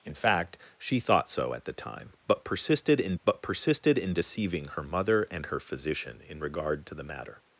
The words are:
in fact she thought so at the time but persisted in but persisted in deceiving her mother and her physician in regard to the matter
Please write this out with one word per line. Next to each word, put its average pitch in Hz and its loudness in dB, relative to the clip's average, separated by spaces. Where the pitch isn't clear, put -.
in 80 -10
fact 90 2
she - -2
thought 98 4
so 62 0
at 60 -8
the - -6
time - -10
but - 2
persisted 147 2
in 92 0
but - 2
persisted 147 2
in 87 0
deceiving 85 -2
her 76 -8
mother 95 2
and 82 -6
her 69 -4
physician 65 -6
in 78 -12
regard 76 -2
to - -12
the 71 -10
matter 71 -12